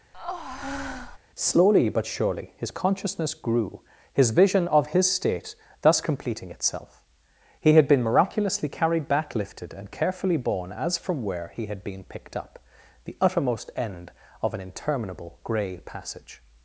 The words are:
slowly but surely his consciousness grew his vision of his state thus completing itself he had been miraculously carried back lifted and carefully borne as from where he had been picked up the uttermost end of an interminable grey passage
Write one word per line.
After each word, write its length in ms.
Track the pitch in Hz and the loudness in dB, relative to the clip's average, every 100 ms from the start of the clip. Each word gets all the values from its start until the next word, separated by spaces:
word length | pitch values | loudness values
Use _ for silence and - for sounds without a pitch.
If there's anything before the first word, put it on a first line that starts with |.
| _ 185 349 349 285 254 269 277 269 262 247 - _ | _ -12 -10 -8 -10 -10 -8 -6 -6 -10 -12 -18 _
slowly 540 | - - 165 190 202 113 | -6 2 6 6 6 4
but 160 | 110 | 0
surely 480 | 107 - 104 90 92 _ | -2 -2 0 -2 -8 _
his 160 | 117 | -8
consciousness 640 | - 190 196 - - 160 | -2 -2 0 -4 -4 -6
grew 480 | - 117 117 104 - _ _ _ | -4 0 0 0 -6 _ _ _
his 180 | - 120 | 2 4
vision 360 | 113 190 196 170 | 6 6 4 4
of 220 | 151 139 | 2 4
his 220 | 180 185 | 0 0
state 440 | - 117 90 - - - - | 0 0 -2 -6 -20 -20 2
thus 200 | 151 165 | 4 4
completing 500 | - 143 127 110 90 | 0 -2 -4 -6 -8
itself 540 | - - 82 82 - _ _ _ _ _ _ | -6 -4 -4 -12 -20 _ _ _ _ _ _
he 140 | 151 | 6
had 120 | 156 143 | 8 8
been 160 | 139 | 4
miraculously 680 | 117 127 190 - 202 - 151 | 6 4 4 0 -2 -2 -4
carried 380 | - 165 165 139 | 0 0 0 0
back 300 | 143 151 113 | 0 0 -4
lifted 360 | 101 - 87 | -4 -8 -12
and 200 | 92 101 | -10 -12
carefully 440 | - 175 180 190 160 | -2 -2 0 0 0
borne 360 | 117 98 90 | 0 -2 -4
as 260 | 98 151 - | -6 -4 -4
from 240 | - 156 | -4 -4
where 300 | 104 87 85 | -2 -4 -6
he 120 | - 107 | -8 -6
had 180 | 101 | -6
been 180 | 101 95 | -8 -10
picked 320 | - - - | -12 -14 -10
up 240 | - - - _ - - _ | -10 -10 -18 _ -20 -20 _
the 120 | - - | -14 0
uttermost 500 | 190 - 135 113 - - | 0 2 0 -2 -6 -6
end 340 | 113 90 90 - - - | -6 -6 -12 -18 -20 -4
of 120 | 110 | -4
an 60 | 98 | -4
interminable 760 | 92 - - 139 101 87 85 - | -8 -6 -2 -2 -4 -8 -12 -12
grey 340 | - 110 98 90 | -4 -2 -2 -6
passage 640 | - 98 - - - - - _ | -10 -12 -12 -14 -16 -20 -20 _